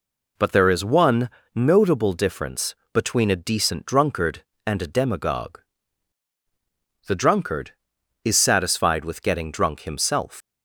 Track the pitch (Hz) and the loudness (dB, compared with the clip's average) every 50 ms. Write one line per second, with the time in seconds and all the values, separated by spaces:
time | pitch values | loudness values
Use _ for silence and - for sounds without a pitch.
0 | _ _ _ _ _ _ _ _ 104 95 - 101 92 95 92 85 95 104 131 175 | _ _ _ _ _ _ _ _ -2 2 4 4 4 4 2 0 0 0 2 4
1 | 175 139 120 117 123 120 _ _ _ _ _ 113 120 139 175 208 220 180 160 113 | 4 4 4 2 -2 -4 _ _ _ _ _ 0 2 4 4 4 4 4 2 2
2 | 110 101 90 82 101 90 - - 76 67 65 - - - - _ _ _ _ 117 | 0 -2 0 0 -2 -2 -2 -4 -8 -8 -6 -8 -8 -8 -10 _ _ _ _ -4
3 | - - - 123 113 101 95 87 85 - 113 104 - - 92 78 - - 123 135 | -4 0 0 0 2 2 0 -2 -2 -4 -2 -2 -2 -2 -2 -6 -8 0 0 2
4 | 151 147 - - 87 80 71 - _ _ _ _ _ 107 104 95 90 76 - 123 | 2 2 0 -2 -4 -4 -4 -6 _ _ _ _ _ -4 -4 -4 -4 -2 -2 0
5 | 135 131 101 76 - 82 69 62 58 - - - _ _ _ _ _ _ _ _ | 0 0 -2 -2 -2 -4 -4 -4 -8 -10 -16 -20 _ _ _ _ _ _ _ _
6 | _ _ _ _ _ _ _ _ _ _ _ _ _ _ _ _ _ _ _ _ | _ _ _ _ _ _ _ _ _ _ _ _ _ _ _ _ _ _ _ _
7 | _ - 101 90 123 151 196 208 - - 80 71 65 - _ _ _ _ _ _ | _ -6 -4 2 2 2 2 2 -2 -4 -6 -6 -6 -10 _ _ _ _ _ _
8 | _ _ _ _ _ 113 101 - - - 110 95 90 85 - - - 85 80 80 | _ _ _ _ _ 0 0 2 2 4 2 2 2 -2 -2 0 0 0 0 0
9 | 73 82 82 - - 101 87 82 80 80 76 - 98 82 76 - - - 76 71 | -4 -8 -10 -4 -2 -2 -2 -2 -4 -8 -2 -2 -2 -2 -2 -6 -10 -10 -6 -6
10 | - - 147 135 78 - - - _ _ _ _ | -4 -2 -2 -4 -4 -6 -14 -20 _ _ _ _